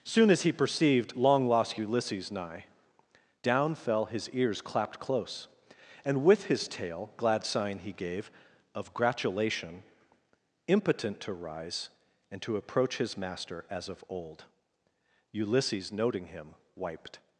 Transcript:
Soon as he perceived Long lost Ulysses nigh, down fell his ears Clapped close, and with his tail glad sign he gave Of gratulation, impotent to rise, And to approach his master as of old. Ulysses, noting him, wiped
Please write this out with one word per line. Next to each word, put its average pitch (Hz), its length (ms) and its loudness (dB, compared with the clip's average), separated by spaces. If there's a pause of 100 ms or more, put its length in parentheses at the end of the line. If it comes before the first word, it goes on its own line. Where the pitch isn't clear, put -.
Soon 226 280 6
as 170 100 6
he 170 100 4
perceived 135 640 2
Long 131 320 6
lost 117 280 2
Ulysses 107 540 -2
nigh, 87 360 -8 (760)
down 139 320 2
fell 110 300 0
his 104 260 -6
ears 123 300 0
Clapped - 400 -4
close, - 480 -4 (560)
and 139 180 0
with 196 220 6
his - 240 0
tail 90 480 -8
glad 110 300 2
sign 101 320 -2
he 92 160 -10
gave 92 360 -6 (440)
Of 104 180 -8
gratulation, 107 920 -2 (840)
impotent 170 540 0
to 107 100 -8
rise, 85 560 -8 (420)
And 98 120 -12
to 110 160 -2
approach 127 400 0
his 117 180 -4
master 90 540 -8
as 90 180 -8
of 92 220 -12
old. 82 340 -10 (880)
Ulysses, 107 600 0
noting 107 340 -2
him, 78 300 -16 (180)
wiped 87 460 -10 (200)